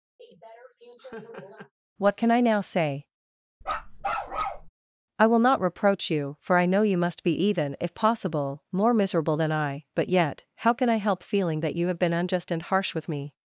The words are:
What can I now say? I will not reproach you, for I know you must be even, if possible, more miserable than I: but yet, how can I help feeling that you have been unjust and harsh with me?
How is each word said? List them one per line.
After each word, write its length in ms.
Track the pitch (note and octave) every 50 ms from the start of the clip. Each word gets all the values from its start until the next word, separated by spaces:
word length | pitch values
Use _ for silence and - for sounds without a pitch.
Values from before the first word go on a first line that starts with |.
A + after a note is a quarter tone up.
| _ _ _ _ A4 - G3+ _ A3+ A3+ A3+ A#3+ B3+ B3+ _ _ A#3 A#3+ A#3+ A#3+ B3 C4 A#3 A3 - - - G3 F#3 F#3+ - - - _ _ _ _ _ _ _
What 180 | F#3+ G3+ G3
can 140 | - A#3 A#3
I 100 | A#3 A#3+
now 200 | B3 A#3 G#3+ G#3
say? 460 | F#3+ - - F#3 D#3+ D3 C#3 C#3+ - _ _ _ _ _ _ _ _ _ _ _ - - - - - - - - - F#5+ C6+ - - - - - - G5 - - - - _ _ _ _ _ _ _ _ _ -
I 80 | G#3+
will 140 | A3+ A#3 A#3
not 200 | A#3 B3+ C4+ -
reproach 480 | F#3 F3+ - - - G3+ G3 - - -
you, 280 | E3 D3+ C#3+ C#3 D3 _
for 180 | _ - F3+
I 100 | F3 F3+
know 160 | F3+ F#3 G3+
you 140 | A3 G#3 F#3+
must 280 | F3 E3+ F3 - - _
be 80 | F3 D#3 - F3+
even, 300 | G#3 G3+ F3 D3+ C#3+ C#3 -
if 120 | - E3+
possible, 680 | _ - - G#3+ A#3 - - E3+ D#3+ D3+ C#3+ C3+ C#3 D3 _ _
more 240 | - F3+ G#3 A#3 A#3+
miserable 420 | A3 G3 F#3+ - E3+ D3+ D#3+ D3+
than 140 | D3+ D#3+ D#3
I: 360 | D#3 D#3 D3+ C#3+ C#3 C#3+ - _ _
but 160 | F3 D#3+ -
yet, 340 | F3 F3+ E3 D3 - - _ _ _
how 180 | - - A3+ A#3
can 160 | - C4 A#3+
I 80 | A3+
help 260 | A3 F#3+ G#3+ F#3+ - -
feeling 380 | - - G3 F#3+ E3+ D#3 D#3
that 140 | D#3 D#3 -
you 120 | E3+ E3+
have 100 | F3+ F3
been 140 | E3+ F3+ E3
unjust 400 | E3+ E3+ F3+ F3 F#3 F3+ - -
and 100 | F3 E3
harsh 320 | E3 - - F#3+ F#3+ - -
with 140 | E3 -
me? 260 | - D3+ C#3+ C#3 C#3+ _ _ _